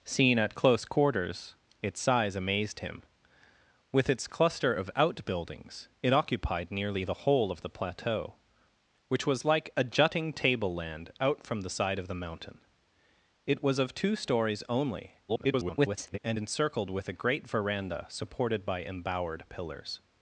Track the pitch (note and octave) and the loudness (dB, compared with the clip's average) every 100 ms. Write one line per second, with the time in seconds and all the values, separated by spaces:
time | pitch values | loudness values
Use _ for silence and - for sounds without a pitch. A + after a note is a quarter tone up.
0 | - - C3 A#2+ G#2+ - C3+ A#2 - - | -4 4 6 6 2 4 6 6 2 2
1 | C#3+ A2 F2+ F2+ - - _ _ G2+ - | 4 2 -2 -6 -12 -20 _ _ -6 0
2 | - B2 G#2 F#2+ F#2 G2+ G#2+ - F2 - | 2 4 2 0 0 0 -2 -6 -8 -10
3 | - _ _ _ - _ _ _ _ C3+ | -18 _ _ _ -20 _ _ _ _ 2
4 | B2+ B2+ - - E3 - C#3 G2+ G2 - | 4 0 -2 2 2 4 0 0 -2 2
5 | D#3+ - - F2+ E2 - - - - _ | 2 0 -4 -4 -4 -10 -12 -18 -18 _
6 | B2+ C3+ D#3 A2+ - E2+ F2 G2 G2+ G2 | 4 4 2 -2 0 -2 -2 -4 -2 -2
7 | F#2 F2+ - C#3 G2+ F2 - - F2+ F2 | -2 -2 2 2 2 -2 -8 -4 -6 -4
8 | A#2+ G#2+ D#2 - _ _ _ _ _ _ | -4 -2 -4 -12 _ _ _ _ _ _
9 | _ B2+ - C3 D3+ D#3 - - B2 - | _ -2 0 0 2 0 0 -2 0 4
10 | D#3 E3+ D#3+ - C3+ B2 G2+ F2 E2 D#2 | 4 4 -4 0 2 2 0 -2 -6 -8
11 | E2+ - C3+ - - A2 F#2 - G2 G2 | -12 -2 0 0 -4 -6 -4 -2 -2 -2
12 | F2+ F2+ F2 E2 - - _ _ _ _ | -4 -6 -6 -8 -14 -16 _ _ _ _
13 | _ _ _ _ - C3+ C#3 C3+ B2+ - | _ _ _ _ -4 0 2 2 0 0
14 | F#3+ G#3+ - A#2+ A2 G#2 - B2 C#3+ F2+ | 0 0 0 2 2 -2 -2 0 0 -4
15 | - _ - - C3+ C3 F2+ - C#3 - | -10 _ -4 0 2 2 0 2 0 0
16 | - G2+ A2+ A2 G#2 - D3+ - F#2+ F#2+ | -4 -6 -2 -2 -2 0 0 0 -2 -2
17 | F#2 F2+ A#2+ D3+ - A2+ G2+ G2+ F#2+ E2 | -4 -2 -2 -2 -2 0 0 -2 -2 -6
18 | - - G#2+ - A#2+ A2 G2 F2+ E2 F#2 | -6 -10 -8 -2 0 0 -2 -4 -4 -6
19 | F#2 F#2 F2 D#2+ - - E2 C#2 - - | -4 -2 -4 -6 -10 -10 -8 -8 -12 -16
20 | _ _ | _ _